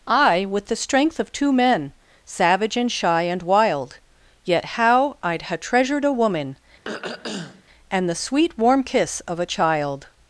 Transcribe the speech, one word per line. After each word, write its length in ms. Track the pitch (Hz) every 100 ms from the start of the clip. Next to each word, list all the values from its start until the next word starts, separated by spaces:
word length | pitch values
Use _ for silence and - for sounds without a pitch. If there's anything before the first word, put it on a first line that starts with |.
| -
I, 380 | 254 277 175
with 200 | 196 196
the 100 | 202
strength 440 | 226 - 269 302 -
of 120 | 208
two 220 | - 285
men, 400 | 254 247 214 143 _ _ _
savage 500 | - - 170 190 214
and 160 | 240 240
shy 320 | - 185 165
and 200 | 175 180
wild 560 | 170 202 220 147 123 - _ _ _ _
Yet 220 | - 170
how 520 | - - 233 247 277 -
I'd 220 | 175 165
ha' 160 | - 165
treasured 460 | - 247 262 285
a 80 | 285
woman, 440 | 247 226 170 135 135 _ _ - - - - 233 202 156 - _ _ _
and 200 | 190 180
the 60 |
sweet, 440 | 170 - 277 330 -
warm 240 | 226 269
kiss 380 | 254 247 165 -
of 180 | - 170
a 80 | 175
child! 640 | - 165 156 143 139 - _